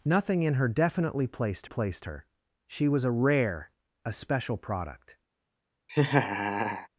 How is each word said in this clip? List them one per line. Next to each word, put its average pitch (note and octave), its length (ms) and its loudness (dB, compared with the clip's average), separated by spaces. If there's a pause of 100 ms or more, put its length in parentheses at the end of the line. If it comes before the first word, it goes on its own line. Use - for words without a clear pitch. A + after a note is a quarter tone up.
Nothing F3+ 380 2
in D#3 140 2
her C3 120 2
definitely D3 600 0
placed G#2+ 400 -4
placed - 420 -4
her; D2+ 200 -10 (400)
she - 220 -2
was C#3+ 160 2
a B2+ 80 0
rare, A#2+ 600 2 (340)
a A2 80 -6
special B2 440 -4
product. F2 640 -8 (1800)